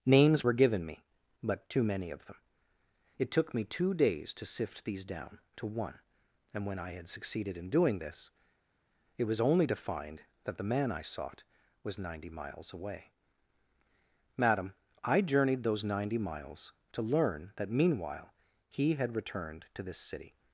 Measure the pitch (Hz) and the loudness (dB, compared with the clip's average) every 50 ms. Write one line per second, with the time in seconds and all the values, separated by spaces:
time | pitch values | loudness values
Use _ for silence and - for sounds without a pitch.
0 | _ 131 131 135 147 151 156 147 - 123 120 120 135 123 110 92 82 80 78 - | _ 8 10 10 10 10 8 6 4 2 6 8 6 6 6 0 -2 -4 -10 -14
1 | _ _ _ _ _ _ _ _ - 110 98 - _ _ - 139 117 107 98 95 | _ _ _ _ _ _ _ _ -2 -2 -2 -2 _ _ 0 2 2 2 0 -2
2 | 90 85 73 73 - - 98 - _ _ _ _ _ _ _ _ _ _ _ _ | -4 -6 -8 -10 -12 -20 -20 -20 _ _ _ _ _ _ _ _ _ _ _ _
3 | _ _ _ - 131 - - 131 - - - 117 107 - - - 175 190 196 160 | _ _ _ -4 -4 2 2 2 2 2 -2 -4 -4 -4 -2 0 0 0 4 4
4 | 147 113 85 73 - - - - 110 - - - 117 - - - _ 113 101 95 | 4 4 4 0 -6 -10 -10 -8 -6 -6 -4 -4 -4 -6 -6 -10 _ -6 -6 -6
5 | 95 95 92 80 71 - - - _ _ _ - - 107 107 113 104 76 - - | -6 -8 -8 -8 -10 -12 -16 -20 _ _ _ -10 -8 -6 -4 -4 -6 -6 -8 -16
6 | _ _ _ _ _ _ _ _ _ _ - 104 101 101 98 92 87 90 90 90 | _ _ _ _ _ _ _ _ _ _ -8 -6 -4 -4 -4 -6 -6 -8 -10 -10
7 | 87 90 - - - - - 113 101 98 87 87 87 92 110 160 180 139 104 90 | -10 -10 -10 -4 -4 -4 -2 -2 -4 -4 -6 -6 -6 0 2 4 4 4 2 0
8 | 80 76 - - - - _ _ _ _ _ _ _ _ _ _ _ _ _ _ | -6 -8 -10 -10 -14 -14 _ _ _ _ _ _ _ _ _ _ _ _ _ _
9 | _ _ _ - 123 107 110 107 113 135 160 185 165 120 107 - - - 87 73 | _ _ _ -4 -2 0 2 2 4 4 4 4 4 2 0 -4 -2 -6 -6 -4
10 | 73 76 78 80 - _ _ _ _ - 98 - 98 101 120 135 143 123 92 82 | -6 -10 -14 -16 -18 _ _ _ _ -8 -6 -4 -2 0 0 0 0 0 -2 -4
11 | 87 - - - 73 67 - - - _ _ _ _ _ _ _ _ 107 95 - | -6 -6 -6 -6 -6 -8 -8 -16 -20 _ _ _ _ _ _ _ _ -8 -6 -6
12 | 95 87 82 78 78 85 82 80 73 71 - - 80 - - 85 90 104 95 - | -6 -8 -8 -8 -10 -12 -10 -8 -10 -10 -10 -10 -12 -10 -10 -8 -8 -8 -8 -10
13 | - _ _ _ _ _ _ _ _ _ _ _ _ _ _ _ _ _ _ _ | -14 _ _ _ _ _ _ _ _ _ _ _ _ _ _ _ _ _ _ _
14 | _ _ _ _ _ _ _ - 123 113 107 101 92 95 - _ _ _ _ _ | _ _ _ _ _ _ _ 2 4 4 4 2 0 -8 -10 _ _ _ _ _
15 | - 123 131 185 202 160 139 139 139 135 131 127 113 113 107 104 104 104 104 101 | -2 2 2 2 2 4 4 4 4 4 2 2 2 0 0 0 0 -2 -2 -2
16 | 104 104 113 113 104 87 78 76 71 69 78 - - - _ _ _ _ - - | -2 -2 -2 -2 -2 -2 -4 -8 -10 -10 -12 -12 -12 -12 _ _ _ _ -6 -4
17 | 113 107 135 160 156 113 82 76 85 104 _ - 104 95 113 135 165 180 151 101 | -2 0 2 2 2 0 0 -4 -10 -14 _ -8 -6 -2 2 4 4 4 2 0
18 | 82 73 71 73 - - _ _ _ _ _ _ _ _ - - 139 156 160 135 | -2 -6 -8 -10 -12 -18 _ _ _ _ _ _ _ _ -4 -2 0 0 0 0
19 | 127 120 113 110 98 - - 98 85 78 78 80 - - _ - 98 92 85 - | -2 -2 -2 -4 -6 -4 -8 -6 -6 -6 -10 -14 -16 -14 _ -10 -8 -6 -6 -6
20 | - - - 71 69 - _ _ _ _ | -6 -6 -8 -10 -12 -16 _ _ _ _